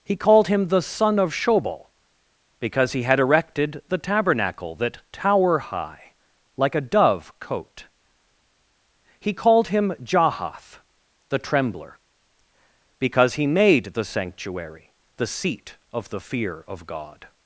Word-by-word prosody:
He 200 - -3
called 215 +2 +6
him 200 -1 +1
"the 185 +1 +3
son 215 +4 +1
of 185 -5 +1
Shobal," 220 -5 0 0.7
because 130 -1 0
he 130 -3 -2
had 130 +2 +4
erected 150 +1 +1
the 185 - 0
Tabernacle 120 - -1
that 120 +1 -4
tower 185 -5 +3
high, - - -10 0.4
like 135 +2 0
a 155 - +1
dove 130 - +2
cote. - - -9 1.3
He 210 - -3
called 225 +2 +4
him 205 -2 0
Jahath, 120 - -1 0.5
"the - - -1
Trembler," 130 -9 -3 1.0
because 125 -1 +3
he 150 -1 0
made 185 - +4
the 115 - -3
sanctuary, 90 -5 -8 0.3
the - - -2
seat - - -6
of - - -7
the - - -7
fear 105 -9 -6
of - - -13
God. 75 - -12
145 Hz, 130 wpm, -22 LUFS, 120-200 Hz, 1.3 s, called